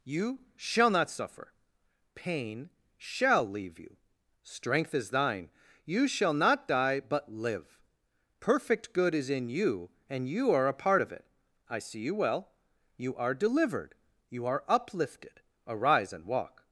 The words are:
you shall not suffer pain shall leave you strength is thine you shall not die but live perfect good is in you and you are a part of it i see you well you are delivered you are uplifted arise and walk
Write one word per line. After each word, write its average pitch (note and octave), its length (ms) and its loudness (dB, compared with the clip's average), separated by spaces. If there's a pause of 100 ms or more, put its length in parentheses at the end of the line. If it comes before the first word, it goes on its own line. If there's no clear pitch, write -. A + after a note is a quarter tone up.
you G3 360 -4 (160)
shall - 340 4
not F3+ 220 2
suffer - 420 -10 (600)
pain C#3 560 -6 (260)
shall A#3+ 480 2
leave F#2+ 340 -8
you - 200 -18 (440)
strength D3+ 520 -2
is A2+ 160 -2
thine A#2 400 0 (340)
you A#3 240 2
shall F#3 240 2
not F#3 360 2
die C3+ 340 2
but C#3+ 300 -4
live A2 500 -6 (580)
perfect - 540 0
good F3+ 200 2
is C3+ 160 -2
in B2+ 200 -2
you B2 400 -2 (180)
and B2+ 200 -4
you A3 240 0
are C3+ 160 4
a C#3 60 0
part F#3+ 280 2
of G#2+ 120 -2
it - 140 -16 (420)
i A2+ 120 -4
see - 200 -12
you C3+ 140 -4
well E3+ 360 0 (460)
you B2+ 200 -4
are B2 180 0
delivered G3+ 640 0 (340)
you A#2+ 160 -6
are C3 220 -2
uplifted - 720 -2 (240)
arise A#2 460 2
and E2 140 -12
walk A2 460 -4